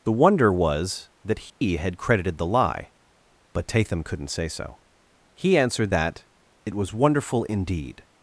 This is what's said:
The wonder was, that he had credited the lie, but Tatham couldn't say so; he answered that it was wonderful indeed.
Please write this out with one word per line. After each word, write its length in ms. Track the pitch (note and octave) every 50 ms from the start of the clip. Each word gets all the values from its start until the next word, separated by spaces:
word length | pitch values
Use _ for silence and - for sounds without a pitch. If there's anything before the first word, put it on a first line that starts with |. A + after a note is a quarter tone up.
| _
The 80 | A2+
wonder 400 | A2 A#2 D3 F#3+ G#3 E3+ B2 G#2
was, 580 | F#2 F2+ F2 D#2 D2 D2+ F2 F#2+ - - - _ _ _ -
that 160 | F#2+ A2 -
he 380 | - - _ _ B2+ G2 E2+
had 220 | D2+ D#2+ F#2+ F2 -
credited 400 | - - A#2+ G2 E2+ F#2 E2 D2+
the 80 | E2+
lie, 420 | E2+ G#2+ B2+ A#2 E2 A1 G1+ - - _ _ _ _ _ _ _ _ _ _ _ _ _
but 140 | F2+ -
Tatham 360 | - - A2+ G#2+ - G2 E2 D#2
couldn't 260 | - - D#2 C#2+ C#2
say 180 | - - E2
so; 320 | D#2+ - - - - - _ _ _ _ _ _ _ _ _ _ _ _
he 200 | - - F#3 F#3+
answered 360 | D#3 C3 A#2+ - - A2 G2
that 360 | G2 E2 D#2+ E2 - - _ _ _ _ _ _ _ _ _
it 80 | G#2+ F#2+
was 200 | G2+ G2+ F2+ G#2+
wonderful 500 | A2 C#3 D3+ D3 D3 - - - A#2 A2
indeed. 600 | - G#2+ G2+ F#2 E2+ F#2 E2 C#2 B1 - - - _ _ _